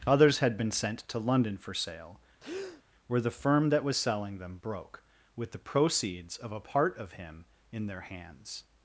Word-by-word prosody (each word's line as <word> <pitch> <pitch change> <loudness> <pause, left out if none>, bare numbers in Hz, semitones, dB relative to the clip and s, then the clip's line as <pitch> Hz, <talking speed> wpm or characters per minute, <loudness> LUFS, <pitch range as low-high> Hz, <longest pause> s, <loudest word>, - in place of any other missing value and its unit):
Others 140 +2 +8
had 120 -6 +2
been 110 0 -1
sent 110 +1 -1
to 120 - -3
London 115 -3 +2
for - - -11
sale, - - -6 0.9
where 120 0 +1
the 120 0 -1
firm 145 +4 +3
that 150 -1 +3
was 140 -3 +1
selling 105 -5 -1
them 90 0 -12
broke 105 -6 -9 0.3
with 115 -1 -7
the - - -10
proceeds 105 - +1
of 120 -3 -11
a 110 - -7
part 145 - +1
of 105 -7 -11
him 80 -3 -15 0.3
in 110 -2 -5
their 95 -2 -9
hands. 90 -6 -12
110 Hz, 185 wpm, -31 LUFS, 95-130 Hz, 0.9 s, Others